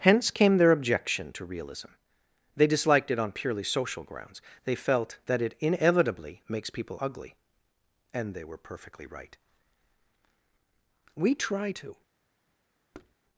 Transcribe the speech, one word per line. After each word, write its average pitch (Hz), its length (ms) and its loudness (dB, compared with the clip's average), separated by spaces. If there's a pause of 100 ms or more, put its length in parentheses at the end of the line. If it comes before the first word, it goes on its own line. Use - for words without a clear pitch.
Hence 214 300 6
came 196 260 6
their 170 140 8
objection 117 600 0
to - 120 -12
realism. 82 460 -10 (640)
They 147 120 6
disliked 147 440 4
it 117 80 2
on 107 140 -2
purely 107 300 -4
social 117 420 -4
grounds. - 360 -16 (220)
They 127 120 -2
felt 120 500 -2
that 123 160 -2
it 117 180 -2
inevitably 147 880 0
makes 107 220 -6
people - 320 -10
ugly, 123 340 -8 (760)
and 110 200 -6
they 85 120 -10
were 80 120 -14
perfectly - 480 -16
right. 69 320 -16 (1800)
We 127 180 2
try 196 380 -4
to - 260 -14 (1400)